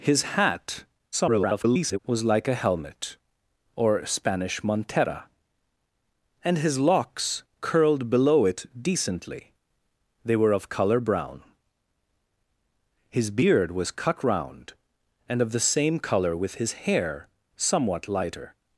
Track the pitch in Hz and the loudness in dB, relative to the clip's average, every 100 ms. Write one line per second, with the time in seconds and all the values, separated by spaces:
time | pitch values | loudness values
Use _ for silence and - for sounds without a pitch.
0 | - 143 - - 196 87 - - - _ | 2 2 0 0 0 0 -8 -14 -16 _
1 | _ - 165 110 98 104 117 147 165 98 | _ 0 2 4 2 2 2 2 0 -4
2 | - 117 113 107 135 123 110 85 73 - | -2 -2 2 2 0 0 0 0 -4 -12
3 | - - _ _ _ _ _ - 113 107 | -14 -14 _ _ _ _ _ -2 0 0
4 | - - - 95 92 - 104 107 110 - | -2 -4 -2 -2 -4 -4 -2 -2 -2 -2
5 | 85 73 - _ _ _ _ _ _ _ | -2 -4 -14 _ _ _ _ _ _ _
6 | _ _ _ _ 175 175 160 131 143 180 | _ _ _ _ -2 0 0 2 2 2
7 | - - - - _ _ - 165 151 147 | 0 -6 -6 -6 _ _ 0 2 4 2
8 | 117 123 135 156 95 - - 123 131 185 | 2 2 4 4 4 0 -12 -6 -4 -2
9 | - 87 - - - _ _ _ _ _ | -4 -6 -8 -14 -16 _ _ _ _ _
10 | _ _ 113 113 110 101 - - 98 120 | _ _ 0 2 4 2 -2 -2 2 2
11 | 113 95 67 67 - _ _ _ _ _ | 2 -2 -4 -14 -20 _ _ _ _ _
12 | _ _ _ _ _ _ _ _ _ _ | _ _ _ _ _ _ _ _ _ _
13 | _ 127 107 104 196 139 85 87 87 - | _ -4 -2 2 4 4 2 -2 -4 -2
14 | - - 131 95 69 64 62 _ _ _ | -4 0 0 0 -4 -12 -20 _ _ _
15 | _ _ _ 120 113 117 - 151 151 160 | _ _ _ -2 0 0 0 2 0 0
16 | - 104 90 85 95 - 117 - - 185 | 0 2 2 0 -4 -4 -8 -6 -2 0
17 | 85 73 - _ _ - - 180 117 85 | -2 -8 -14 _ _ -6 -2 0 0 -2
18 | - 95 87 87 - _ _ | -4 -4 -4 -8 -16 _ _